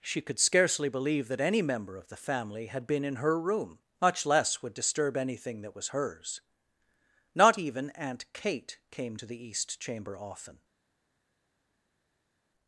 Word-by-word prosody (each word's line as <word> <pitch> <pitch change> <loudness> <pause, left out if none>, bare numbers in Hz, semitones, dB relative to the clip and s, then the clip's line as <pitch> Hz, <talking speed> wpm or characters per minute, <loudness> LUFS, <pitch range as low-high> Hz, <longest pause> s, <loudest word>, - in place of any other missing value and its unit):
She - - -3
could - - -7
scarcely 180 -5 +6
believe 140 0 -1
that 130 +2 -4
any 210 +10 +3
member 115 - -3
of 95 -2 -16
the - - -14
family 115 -5 -5
had 125 +1 -8
been 145 -1 0
in 140 -2 -4
her 160 +2 +2
room, 200 +6 -2 0.2
much 180 -1 +4
less 155 +1 +4
would - - -9
disturb 145 -2 +1
anything 125 -4 -5
that 105 -2 -13
was - - -5
hers. - - -5 0.9
Not 215 +4 +9
even 140 -4 -5
Aunt 135 -6 -8
Kate - - -5
came 120 -3 -8
to 110 - -11
the 120 +1 -12
east 110 -4 -4
chamber 105 -7 -8
often. 100 -1 -13
135 Hz, 155 wpm, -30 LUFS, 115-155 Hz, 0.9 s, Not